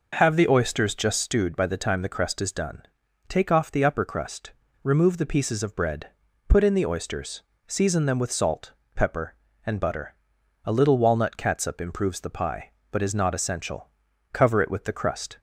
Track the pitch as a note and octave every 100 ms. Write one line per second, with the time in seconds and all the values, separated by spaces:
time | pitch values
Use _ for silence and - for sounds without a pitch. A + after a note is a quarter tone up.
0 | _ - D#3+ D#3+ E3+ C3 A#2 - G#2+ -
1 | G#2+ - - A#2+ F2+ D#2+ F#2 F#2 - F#2
2 | F#2 - F2 - G2 - D#2 - - _
3 | _ _ _ F3+ F#3+ D#3+ D#3 C#3+ C#3 B2+
4 | G2 E2+ C#2 - - _ _ _ C3+ D3
5 | F3+ F3 D3 D3 C3 G#2+ G#2+ - E2+ D2+
6 | - _ _ _ - G3+ G3+ G3 G#2+ E2+
7 | - D2 C2+ - _ _ _ - G3 E3+
8 | C#3+ B2+ B2 - F2 D2+ - _ _ -
9 | G2+ E2 D#2+ _ _ _ - G#2+ F2+ D#2
10 | D2 _ _ _ _ _ - A2+ D3 C3
11 | A2+ A2+ A2+ - - F2 - - F2 -
12 | G2 F2 - - E2+ A1 - _ _ G#2
13 | G2 G#2 F#2 F2+ - F2 - D2+ - _
14 | _ _ _ - B2+ A2 F2 F#2 - -
15 | F2+ - - -